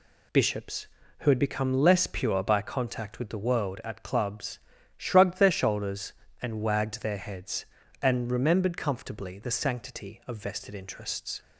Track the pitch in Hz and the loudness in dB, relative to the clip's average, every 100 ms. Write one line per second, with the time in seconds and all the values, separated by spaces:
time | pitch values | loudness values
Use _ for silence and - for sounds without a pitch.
0 | _ _ _ 143 117 127 - - - - | _ _ _ 2 2 -4 -8 -12 -12 -20
1 | - - - 127 139 - 131 131 156 185 | -20 -2 2 2 0 0 0 4 4 4
2 | - - 120 95 98 104 101 - 120 - | 2 -2 0 0 2 2 2 -4 -4 -6
3 | 104 - 110 107 110 123 98 95 - 110 | -8 -8 -8 -4 0 0 0 -4 -8 -10
4 | - 123 104 104 - - _ - _ _ | -2 0 0 -4 -12 -14 _ -20 _ _
5 | - 185 185 - 196 - 120 104 101 98 | 6 8 8 6 4 6 2 2 -2 -4
6 | - - - - 120 110 107 107 110 - | -8 -14 -20 -8 -6 -2 2 2 0 -2
7 | 110 101 107 95 95 - - _ _ - | -4 -4 -6 -10 -8 -8 -8 _ _ -2
8 | 135 123 120 123 143 185 180 175 151 123 | 0 2 0 2 4 4 2 0 -2 -2
9 | - 107 92 95 120 - 135 123 - - | -6 -8 -8 -6 -6 -2 -2 -2 -8 -10
10 | 101 98 - 110 104 - - 104 95 - | -12 -10 -10 -6 -6 -8 -8 -10 -10 -10
11 | 104 - - - _ | -8 -8 -8 -12 _